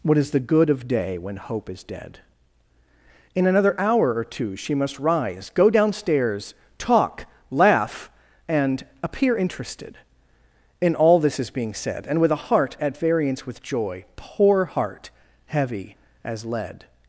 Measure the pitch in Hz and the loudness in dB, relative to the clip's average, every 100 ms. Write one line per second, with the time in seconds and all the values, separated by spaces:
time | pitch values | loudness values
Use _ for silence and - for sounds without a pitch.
0 | 156 151 135 139 123 160 160 135 123 120 | 2 2 2 -2 2 2 4 0 0 -2
1 | 92 90 92 98 - 110 - 92 - 95 | -2 -6 -8 -12 -8 -8 -8 -16 -12 -14
2 | 85 - _ _ _ _ _ _ _ _ | -14 -20 _ _ _ _ _ _ _ _
3 | _ _ _ 185 185 190 202 196 202 233 | _ _ _ 0 2 4 2 0 0 2
4 | 143 117 113 - 107 98 - 143 139 - | 2 0 -6 -6 -6 -6 -4 -2 -2 -2
5 | 147 165 113 90 98 - 208 214 208 - | -2 0 -2 -8 -6 2 4 4 2 -2
6 | - 147 120 101 - - _ _ - 233 | -2 0 0 -4 -10 -20 _ _ 2 2
7 | 120 - - _ _ 135 196 139 104 - | 2 -6 -20 _ _ 4 4 4 0 -8
8 | - _ _ _ - 156 135 131 - _ | -18 _ _ _ -4 0 0 -2 -8 _
9 | 165 - 262 220 185 - - - - - | -10 0 0 2 -2 -4 -12 -12 -16 -18
10 | _ _ _ _ _ _ _ _ 175 156 | _ _ _ _ _ _ _ _ 0 4
11 | 160 170 151 - 120 - 113 110 123 92 | 6 6 4 0 -6 -4 -6 -6 -8 -8
12 | - 160 160 147 - 160 135 - 147 139 | -4 2 2 0 0 0 0 -2 -6 -2
13 | 165 165 143 131 - 120 - 127 104 92 | 0 0 0 -4 -10 -14 -6 -4 -4 -8
14 | - - - - 202 196 170 - 104 - | -14 -20 -16 2 4 4 0 -2 -4 -6
15 | - _ _ _ _ 151 131 107 95 - | -20 _ _ _ _ -2 -2 -4 -10 -18
16 | _ _ 113 113 113 117 92 95 - _ | _ _ -10 -8 -6 -6 -8 -12 -20 _